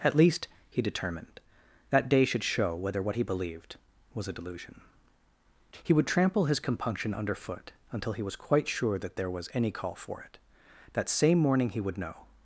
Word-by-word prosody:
At 150 -1 +4
least, 165 +2 +6 0.2
he - - -1
determined, 85 -3 -5 0.5
that 135 -1 +4
day 135 -2 +7
should 120 -3 -1
show 100 -8 +1
whether 95 +2 -3
what 105 +3 -3
he 120 - +2
believed 90 -5 -6 0.4
was - - -6
a - - -5
delusion. 85 0 -11 1.0
He - - +5
would 155 -1 +4
trample 190 +2 +4
his 150 -2 +2
compunction 115 -5 -3
underfoot 105 0 -6 0.2
until 110 - -4
he 110 +1 -5
was 95 -1 -5
quite 145 0 +2
sure 110 -5 0
that 95 -1 -9
there 95 -1 -3
was 90 -1 -6
any 115 -4 +1
call - - -6
for - - -10
it. - - -19 0.6
That - - -1
same 165 +3 +5
morning 135 -7 +3
he 110 - -3
would 95 -2 -4
know. - - -7
110 Hz, 190 wpm, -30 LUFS, 95-145 Hz, 1.0 s, day